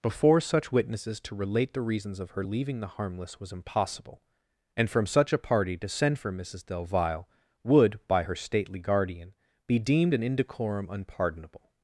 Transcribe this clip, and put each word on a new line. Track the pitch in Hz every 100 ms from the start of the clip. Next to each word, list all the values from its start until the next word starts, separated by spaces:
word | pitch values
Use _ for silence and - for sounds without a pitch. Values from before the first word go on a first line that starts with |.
Before | 113 - 151 165
such | - 156 -
witnesses | 123 113 110 - 110
to | -
relate | 104 98 104 127
the | 135
reasons | 113 110 101 95
of | 90
her | -
leaving | 95 110 135 123
the | 98
Harmless | - 101 90 87 -
was | 95
impossible; | 90 - 110 95 - - - _ _ _ _ _ -
and | 113
from | 117 104
such | 147 143
a | 151
party | - 113 92 87
to | 98
send | - 147 147
for | 107
Missus | 92 90 90
Delvile, | - 90 87 95 82 80 - _ _ _
would, | 117 147 107 104 -
by | 92
her | 85
stately | 90 - 107 98 95
guardian, | 90 101 92 85 90 _ _ _
be | - 120
deemed | 110 151 175
an | 135
indecorum | 120 135 131 - 110 101 98
unpardonable. | 101 95 - 87 80 80 - _ _